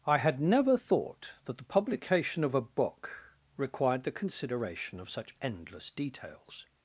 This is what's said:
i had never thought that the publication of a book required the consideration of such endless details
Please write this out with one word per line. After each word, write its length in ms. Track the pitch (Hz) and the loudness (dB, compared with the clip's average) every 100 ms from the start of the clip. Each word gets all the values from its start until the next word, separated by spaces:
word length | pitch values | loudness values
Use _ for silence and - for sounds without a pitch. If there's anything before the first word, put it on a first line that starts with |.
i 120 | - 147 | 4 4
had 240 | 143 135 | 4 2
never 360 | 156 247 269 | 4 4 6
thought 580 | 247 - 160 71 - - - - | 2 4 2 2 -10 -18 -12 -10
that 120 | 127 | -10
the 60 | |
publication 800 | - 196 214 - - 185 - 165 | 2 2 2 -4 2 2 2 0
of 100 | 147 | 2
a 80 | 135 | 2
book 760 | 117 - 110 - - - - _ _ - | 0 0 0 -2 -14 -14 -18 _ _ -6
required 480 | 135 - 131 131 | -6 2 2 2
the 80 | 131 | -2
consideration 880 | - 196 - 131 120 104 85 - 92 | -4 -6 -4 -4 -2 -4 -6 -10 -10
of 100 | 92 | -10
such 260 | - - _ | -10 -10 _
endless 500 | 131 98 78 87 - | -6 -6 -12 -14 -12
details 760 | - 143 - 80 78 - - - _ | -6 -8 -8 -16 -16 -20 -20 -20 _